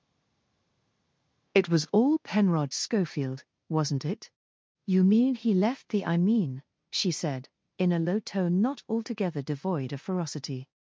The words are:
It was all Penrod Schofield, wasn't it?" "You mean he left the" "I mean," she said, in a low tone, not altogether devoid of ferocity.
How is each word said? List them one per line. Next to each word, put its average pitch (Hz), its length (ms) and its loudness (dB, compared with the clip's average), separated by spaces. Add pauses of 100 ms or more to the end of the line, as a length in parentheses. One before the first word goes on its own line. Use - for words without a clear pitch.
(1500)
It 185 160 2
was 160 220 2
all 269 280 4
Penrod 170 540 0
Schofield, 143 720 -4 (260)
wasn't 147 340 0
it?" - 280 -8 (540)
"You 185 180 4
mean 233 320 4
he 226 180 0
left 208 360 0
the" 196 140 -2 (100)
"I 170 40 2
mean," 175 460 0 (260)
she - 220 -2
said, 135 380 -4 (280)
in 180 140 2
a 170 80 2
low 175 180 0
tone, 185 440 0
not 254 280 -2
altogether 202 540 -4
devoid 143 480 -4
of 139 100 -8
ferocity. 151 680 -6 (220)